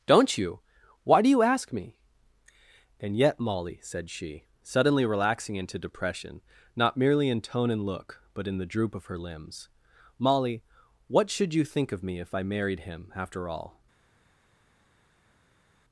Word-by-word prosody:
"Don't 245 Hz, +5 st, +7 dB
you? -, -, -3 dB, 0.4 s
Why -, -, +8 dB
do 255 Hz, -, +6 dB
you 270 Hz, -4 st, +7 dB
ask 250 Hz, +3 st, +3 dB
me? 105 Hz, -8 st, -8 dB, 1.0 s
and 100 Hz, 0 st, -5 dB
yet, 145 Hz, +4 st, +4 dB
Molly," 95 Hz, -7 st, -4 dB
said 85 Hz, -1 st, -9 dB
she, 75 Hz, -1 st, -10 dB, 0.2 s
suddenly 135 Hz, 0 st, +3 dB
relaxing 105 Hz, 0 st, 0 dB
into 95 Hz, -2 st, -7 dB
depression, -, -, -7 dB, 0.3 s
not 115 Hz, 0 st, +3 dB
merely 140 Hz, +2 st, +4 dB
in 115 Hz, -3 st, 0 dB
tone 120 Hz, +2 st, -1 dB
and 105 Hz, -2 st, -2 dB
look, 95 Hz, -3 st, -8 dB
but 100 Hz, 0 st, -7 dB
in 95 Hz, -1 st, -3 dB
the 95 Hz, -, -5 dB
droop 110 Hz, +4 st, -2 dB
of 100 Hz, -4 st, -11 dB
her 90 Hz, -, -8 dB
limbs 85 Hz, -3 st, -12 dB, 0.5 s
"Molly, 125 Hz, -3 st, +2 dB, 0.4 s
what 205 Hz, -, +4 dB
should 200 Hz, -5 st, 0 dB
you 160 Hz, -1 st, +3 dB
think 140 Hz, -2 st, -2 dB
of 100 Hz, -3 st, -6 dB
me 90 Hz, -1 st, -6 dB
if 90 Hz, 0 st, -12 dB
I 95 Hz, -1 st, -2 dB
married 100 Hz, -2 st, -2 dB
him 85 Hz, +4 st, -14 dB
after 95 Hz, -1 st, -7 dB
all?" -, -, -10 dB
105 Hz, 160 wpm, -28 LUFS, 95-135 Hz, 1.0 s, Why